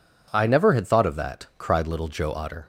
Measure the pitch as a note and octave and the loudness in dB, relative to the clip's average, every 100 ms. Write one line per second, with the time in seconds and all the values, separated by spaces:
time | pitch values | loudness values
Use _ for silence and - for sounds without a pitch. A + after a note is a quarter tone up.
0 | _ _ _ G#2+ A2 C#3 G#3+ A#2+ F#2 A2+ | _ _ _ 0 2 4 4 2 2 2
1 | F#2+ D2 C#2+ - - _ - E2 D#2+ D#2+ | 2 -2 -8 -10 -20 _ 0 0 0 -4
2 | D#2+ - D2+ D2+ D2+ D#2+ | -6 -4 -6 -6 -10 -12